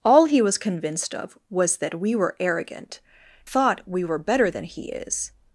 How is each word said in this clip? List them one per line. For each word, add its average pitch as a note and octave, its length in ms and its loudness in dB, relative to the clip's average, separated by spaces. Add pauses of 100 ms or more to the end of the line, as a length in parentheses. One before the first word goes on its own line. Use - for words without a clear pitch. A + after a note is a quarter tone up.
All C#4+ 220 8
he D4 160 4
was G3 160 2
convinced D#3+ 560 -4
of - 240 -12 (120)
was F3+ 280 0
that F3 220 -6
we G#3 160 0
were G3 240 0
arrogant - 600 -6 (420)
thought B3+ 420 0
we F3+ 180 -4
were D#3+ 160 -2
better A3 300 2
than G#2 140 -6
he - 260 -12
is. - 420 -8 (240)